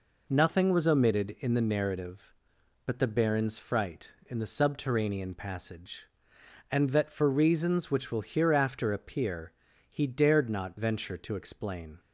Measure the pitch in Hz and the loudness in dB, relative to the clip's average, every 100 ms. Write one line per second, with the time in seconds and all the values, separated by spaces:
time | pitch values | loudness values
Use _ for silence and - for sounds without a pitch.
0 | _ _ _ 135 160 - 190 175 156 147 | _ _ _ 2 2 2 2 2 4 4
1 | 117 104 101 - 127 120 113 104 98 92 | 4 2 -2 -4 -2 0 2 0 0 -2
2 | 90 98 - _ _ _ _ _ - 123 | -8 -12 -20 _ _ _ _ _ -8 -2
3 | 123 110 110 110 110 - - 117 98 82 | -2 2 2 2 0 -4 -4 -2 -2 -8
4 | - _ _ 120 110 - 147 143 135 117 | -20 _ _ -6 -6 0 0 0 -2 0
5 | 107 98 92 90 101 92 - 85 90 - | 0 -4 -6 -8 -10 -10 -12 -16 -16 -18
6 | - _ _ _ - - _ 143 143 143 | -18 _ _ _ -20 -20 _ 0 2 2
7 | 147 - 147 135 160 165 170 180 - 135 | 0 0 2 4 4 2 2 0 0 -4
8 | - 113 104 156 165 147 135 - 113 104 | -2 -6 -4 0 2 2 0 0 -2 -2
9 | - - 113 85 80 _ _ _ _ - | -4 -4 -4 -4 -10 _ _ _ _ -4
10 | 143 127 147 156 123 104 92 87 113 110 | -4 2 4 4 2 -4 -4 -4 -2 -2
11 | - 90 - 101 - - 104 87 80 80 | -6 -10 -6 -6 -6 -8 -8 -8 -10 -16
12 | _ | _